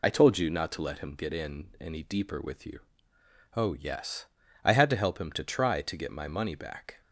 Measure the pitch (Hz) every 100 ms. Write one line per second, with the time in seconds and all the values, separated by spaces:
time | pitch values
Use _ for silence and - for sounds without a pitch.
0 | - - 147 95 82 82 80 - 76 73
1 | 73 71 78 82 76 71 78 - 80 80
2 | 76 101 98 73 67 - - - _ _
3 | _ _ _ _ _ - 107 73 71 65
4 | - - - _ _ - - 117 143 113
5 | 98 - 80 - 71 - 127 78 - 78
6 | 80 69 73 87 110 71 - 50 - -
7 | _